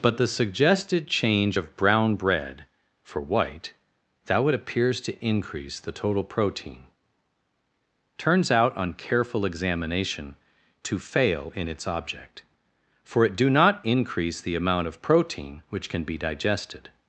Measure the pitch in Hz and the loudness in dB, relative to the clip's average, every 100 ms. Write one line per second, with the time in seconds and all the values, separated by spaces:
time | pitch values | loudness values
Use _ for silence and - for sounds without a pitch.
0 | 120 117 120 - 110 92 147 190 - 180 | 2 2 -2 0 -4 2 4 4 0 -6
1 | 151 - 113 104 104 95 82 - 98 110 | -2 -2 2 2 2 0 -6 0 4 4
2 | 110 98 95 85 67 67 - _ _ _ | 2 2 2 2 -2 -12 -20 _ _ _
3 | - 76 71 110 73 76 - _ _ _ | -10 -8 -2 -2 -2 -6 -18 _ _ _
4 | _ _ - 95 139 131 - 120 123 123 | _ _ 0 2 2 0 -2 0 0 0
5 | - - 117 107 92 76 69 - - - | -6 -6 -2 -2 -2 -10 -10 -10 -10 -4
6 | 104 101 92 - 101 - - 64 67 _ | -2 -2 -2 -2 -2 -2 -14 -16 -20 _
7 | _ _ _ _ _ _ _ _ _ _ | _ _ _ _ _ _ _ _ _ _
8 | _ - 160 185 - 117 120 95 90 80 | _ -4 2 4 4 4 4 2 -4 -4
9 | - 123 120 113 98 85 92 85 80 87 | -2 0 0 -2 -2 -2 -2 -2 -2 -2
10 | 95 - 71 71 _ _ _ _ - 95 | -2 -6 -10 -16 _ _ _ _ -6 -6
11 | - 143 123 78 73 - 82 78 95 85 | -2 0 2 0 -6 -6 -6 -6 -4 -6
12 | - - - - _ _ _ _ _ _ | -6 -14 -16 -20 _ _ _ _ _ _
13 | _ 117 113 95 135 135 180 202 113 127 | _ 2 2 4 4 6 6 4 0 0
14 | 113 - 85 - 90 85 90 90 82 80 | 0 -2 -2 -2 -4 0 2 0 -2 -6
15 | - 165 170 - 69 73 _ 101 - 90 | 2 4 2 -8 -12 -14 _ -8 -4 -4
16 | 80 78 80 76 104 101 - - - _ | -4 -4 -6 -2 -2 -2 -4 -16 -20 _